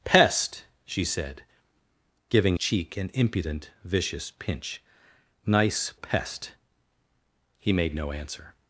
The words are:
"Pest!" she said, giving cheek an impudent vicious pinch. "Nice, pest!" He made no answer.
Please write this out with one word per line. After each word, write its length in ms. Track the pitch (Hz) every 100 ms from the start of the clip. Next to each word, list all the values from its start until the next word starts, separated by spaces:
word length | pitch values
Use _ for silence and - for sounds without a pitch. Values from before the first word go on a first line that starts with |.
"Pest!" 600 | - 185 127 - - - - _
she 200 | - -
said, 380 | 87 - 69 69 - _ _ _ _ _ _ _ _
giving 280 | 110 95
cheek 420 | 90 - 101 82 -
an 120 | 92
impudent 580 | 131 117 98 78 76 - _
vicious 480 | 87 95 - 80 -
pinch. 500 | _ - 71 - - _ _ _ _ _ _ -
"Nice, 480 | 104 107 - -
pest!" 560 | - - 98 - - - - _ _ _ _ _ _ _ _ _ _
He 140 | 107
made 200 | 92 80
no 180 | 76 73
answer. 440 | 73 76 - - _